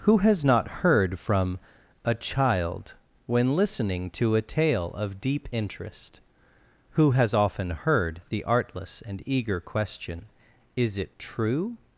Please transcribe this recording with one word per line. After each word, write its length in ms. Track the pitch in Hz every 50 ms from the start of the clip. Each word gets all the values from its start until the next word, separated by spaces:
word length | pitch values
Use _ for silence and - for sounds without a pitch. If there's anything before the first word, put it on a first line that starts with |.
| -
Who 120 | 208 226
has 260 | 196 190 220 208 170 143
not 240 | 139 123 113 -
heard 520 | - - - - 180 151 110 95 90 92 -
from 400 | - - 104 95 92 92 90 90 - - _ _ _ _ _ _ -
a 120 | 117 117
child 800 | - - - - 135 135 127 104 92 85 85 90 92 98 - - _ _ _ _ _ _
when 280 | - 120 120 123 127 139
listening 540 | 170 202 202 - - 120 98 92 90 90 90
to 240 | - - 123 110 110
a 60 | 110
tale 520 | 110 - - 156 160 160 127 95 85 87 -
of 260 | 87 107 101 98 98
deep 260 | - 131 143 143 - -
interest 680 | - 117 107 98 - - 98 95 - - - - - - _ _ _ _ _ _ _ _ _ _ _ _ _ _
who 200 | - 160 156 147
has 220 | 127 131 123 104 113
often 380 | 107 104 95 - - 95 87
heard 500 | 85 80 - 156 156 117 87 82 82 87 - _
the 160 | 117 104 -
artless 580 | - 117 123 120 - - 110 98 - - - -
and 160 | 101 98 92 -
eager 340 | 123 135 131 113 113 98 87
question, 680 | - - - 107 107 - - - - - 85 82 - - _ _ _ _ _ _ _ _ _
'Is 200 | 127 120 113 98
it 220 | 98 87 - _ _
true?'" 600 | - - - - 110 107 127 151 185 240 240 - _ _ _